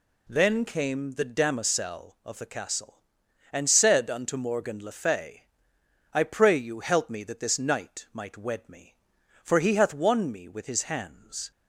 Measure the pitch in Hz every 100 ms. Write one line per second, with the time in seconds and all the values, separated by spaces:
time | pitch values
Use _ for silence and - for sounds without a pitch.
0 | _ _ - 123 196 220 233 165 139 135
1 | 139 131 131 120 151 127 107 - 92 85
2 | 92 _ 113 113 117 123 101 - - _
3 | _ _ _ _ _ 139 143 - 220 156
4 | 120 123 123 131 120 120 117 104 104 -
5 | 170 123 78 - _ _ _ _ _ _
6 | _ 151 156 - 214 156 117 113 - 170
7 | 151 110 101 117 120 - 135 131 90 -
8 | - 107 104 - 107 113 - 85 - _
9 | _ _ _ _ - 170 180 208 208 143
10 | 175 233 170 101 90 104 120 117 - 151
11 | 90 71 _ - - _